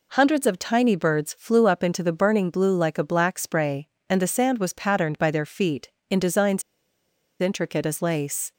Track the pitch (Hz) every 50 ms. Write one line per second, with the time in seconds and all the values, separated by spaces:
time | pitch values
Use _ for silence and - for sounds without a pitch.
0 | _ _ - 262 277 277 311 285 - 233 185 - - - 233 240 247 240 202 165
1 | - 160 156 151 151 - - _ - - 226 233 233 202 175 - - 175 175 -
2 | 170 175 165 160 196 208 220 214 185 175 - 180 190 190 190 175 165 160 - -
3 | 160 - 175 170 170 180 - - - - - 160 151 147 139 139 147 _ _ _
4 | _ _ 190 190 185 180 - - 247 262 262 226 190 175 - - - 202 202 190
5 | 170 156 151 _ 170 156 147 156 151 - - - 202 170 147 120 - - _ _
6 | _ _ 196 190 180 180 - 208 202 202 196 190 - _ _ _ _ _ _ _
7 | _ _ _ _ _ _ _ _ 180 185 202 - 175 160 - 156 147 156 151 -
8 | 180 170 165 151 143 143 - - - - _